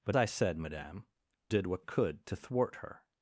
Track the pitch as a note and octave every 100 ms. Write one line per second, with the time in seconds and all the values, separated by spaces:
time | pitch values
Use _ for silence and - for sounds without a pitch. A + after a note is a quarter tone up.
0 | - A2 A2 - G2+ D#2+ D#2 D2+ D2+ F#2
1 | - _ _ _ _ G#2+ F#2 F2+ - -
2 | A2 - - F#2+ - B2 B2 - - -
3 | _ _